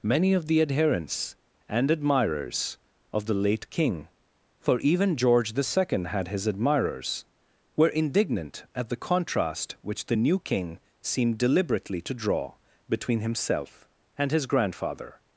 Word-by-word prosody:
Many 155 - +4
of 180 -5 +1
the 160 0 +5
adherents 140 - 0 0.3
and 125 +7 +2
admirers 135 - +1 0.3
of 105 0 -2
the 110 - +1
late 100 +2 0
King 95 - -1 0.5
for 125 - +2
even 180 +6 +3
George 120 -4 +4
the 140 - +1
Second 175 - +1
had 90 +1 -3
his 100 +2 -3
admirers 110 - 0 0.5
were 160 +2 +6
indignant 155 - 0
at 125 -2 -4
the 120 - -1
contrast 180 +7 -1
which 105 +2 -6
the 120 - +1
new 130 - +3
King 90 - -4 0.2
seemed 120 -3 0
deliberately 125 - +2
to 135 - -5
draw 110 -4 -2 0.3
between 115 -3 0
himself 115 0 -2 0.3
and 145 -1 0
his 155 -2 +2
grandfather. 120 -10 -2
125 Hz, 140 wpm, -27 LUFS, 105-155 Hz, 0.5 s, were